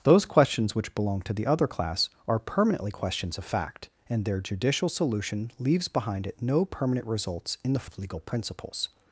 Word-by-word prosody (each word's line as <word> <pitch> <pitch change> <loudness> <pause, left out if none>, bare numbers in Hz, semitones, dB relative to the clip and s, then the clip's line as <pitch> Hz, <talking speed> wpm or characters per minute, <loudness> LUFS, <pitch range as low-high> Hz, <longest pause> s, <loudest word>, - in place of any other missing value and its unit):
Those 175 +7 +9
questions 120 - +5
which 110 - -3
belong 100 -2 0
to 95 +4 -4
the 110 +1 -3
other 155 +2 +4
class 90 -6 0 0.2
are 115 -1 +3
permanently 190 - +1
questions 95 -4 -3
of - - -9
fact, - - -4 0.2
and 115 -3 0
their 100 -3 -1
judicial 130 - +1
solution 110 - -1
leaves 160 +8 +2
behind 100 -6 -2
it 100 - -9
no 140 +9 +3
permanent 125 -8 -1
results 100 -6 -3
in 130 - +2
the 135 - -1
of - - -17
legal 95 -4 -7
principles. 115 +6 -4
115 Hz, 185 wpm, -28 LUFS, 100-140 Hz, 0.2 s, Those